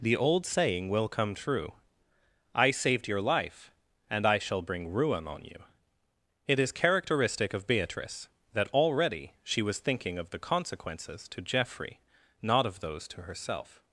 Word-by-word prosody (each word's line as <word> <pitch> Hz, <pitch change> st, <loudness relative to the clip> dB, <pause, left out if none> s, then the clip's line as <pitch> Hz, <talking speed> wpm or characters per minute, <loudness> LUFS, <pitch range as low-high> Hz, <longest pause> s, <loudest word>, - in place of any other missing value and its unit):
The 120 Hz, 0 st, +3 dB
old 175 Hz, +4 st, +3 dB
saying 95 Hz, -, +1 dB
will 110 Hz, +2 st, +1 dB
come 105 Hz, -2 st, -2 dB
true. -, -, -3 dB, 0.8 s
I 130 Hz, -, +7 dB
saved 130 Hz, -1 st, +1 dB
your 100 Hz, -2 st, -1 dB
life, -, -, -1 dB, 0.4 s
and 105 Hz, 0 st, 0 dB
I 105 Hz, -1 st, +6 dB
shall 95 Hz, -1 st, -3 dB
bring 85 Hz, -1 st, -6 dB
ruin 105 Hz, -, 0 dB
on 75 Hz, -2 st, -11 dB
you!" -, -, -17 dB, 0.8 s
It 140 Hz, -1 st, +4 dB
is 130 Hz, -1 st, +3 dB
characteristic 170 Hz, -8 st, +2 dB
of 100 Hz, -1 st, -5 dB
Beatrice 110 Hz, -9 st, -1 dB, 0.3 s
that 100 Hz, -2 st, +1 dB
already 155 Hz, +3 st, +2 dB
she 115 Hz, -, 0 dB
was 105 Hz, -1 st, -2 dB
thinking 125 Hz, -10 st, -2 dB
of 85 Hz, -1 st, -7 dB
the -, -, -9 dB
consequences 95 Hz, -, -5 dB
to -, -, -10 dB
Geoffrey, -, -, -2 dB, 0.4 s
not 115 Hz, +4 st, +4 dB
of 95 Hz, -4 st, -6 dB
those 75 Hz, -5 st, -8 dB
to -, -, -13 dB
herself. -, -, -8 dB
110 Hz, 160 wpm, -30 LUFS, 95-140 Hz, 0.8 s, I